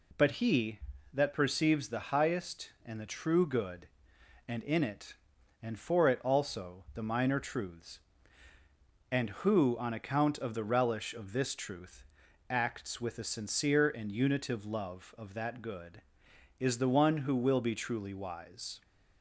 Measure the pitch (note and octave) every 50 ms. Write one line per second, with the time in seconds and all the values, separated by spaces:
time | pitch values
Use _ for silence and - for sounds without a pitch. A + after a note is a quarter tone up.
0 | _ _ - - D3 C#3 - - A#3+ A#3+ F3 B2 A2 A2 A2+ - - - - -
1 | - - - C3 C#3+ C#3+ - - C#3+ C3 - - D#3+ D#3 D#3 D3 B2 - A#2 G#2+
2 | G2+ - - C#3+ D#3 E3 F3 F3+ - - - - - - - _ _ A#2 A2+ A2
3 | G#2+ G#2 - - - D#3+ E3 F3 F3+ D3 B2+ A#2+ G2+ F#2 F2+ F2+ - - _ _
4 | - - _ _ - - - - _ - A#2+ A2+ G#2+ - D3+ E3+ D3+ A2 G2+ -
5 | - - - _ _ _ _ _ _ _ _ _ - A2+ A2+ G2 - - E3+ F3+
6 | E3 C#3 B2+ - - B2+ C3+ C#3+ D3 - - G#2+ F#2 F2+ F2+ F#2+ - - - A#2
7 | A2 A2 A2+ A#2+ B2+ C3 C#3 C#3 - - - C3+ G#2 F2+ E2+ E2 - - - -
8 | _ _ _ _ _ - _ - - - - - _ _ _ _ _ _ _ _
9 | _ _ C3 B2+ A#2+ A2 G2+ - - F#3+ G#3+ F#3 C#3+ B2 A#2+ A#2 B2 A#2+ A2+ A2
10 | - - C3 C#3+ D3 D3 C#3+ - C3 B2 A2 A2+ G#2+ G#2 A#2+ B2 B2+ A#2 A2+ G#2+
11 | - - - A#2 G#2 G2 G2 B2+ C#3 - - - - - G2 E2+ F2 - - -
12 | - - - _ _ _ _ _ _ _ B2+ B2 A#2 A#2 - - - - - -
13 | A#2+ A#2 - - A2 - - A#2 G#2+ G2 - - - D3 C#3+ D3 D3 D3 - A#2+
14 | G#2+ G#2 G2+ A2+ C3 C#3 C#3 C3+ - - B2 G#2+ G2+ G#2+ G#2+ A2 G2+ F2+ F#2 F#2
15 | - - - - A2 F#2+ F#2+ A2+ A2+ A#2 A#2 B2+ G#2+ A2+ G2+ F2 E2+ F2 F2 -
16 | _ _ _ _ _ - - - - _ _ _ B2+ C3 A#2+ A#2 C3 B2+ B2+ C#3+
17 | D3+ D#3 D#3+ D3+ C3 C#3 C3+ B2 A#2+ C3+ C3+ B2+ A2+ A#2+ A2 - - - A#2+ A2
18 | G2 G2 G2 F#2+ G2 F#2 E2+ E2+ E2 D#2+ F2+ A2 - - - - _ _ _ _
19 | _ _ _ _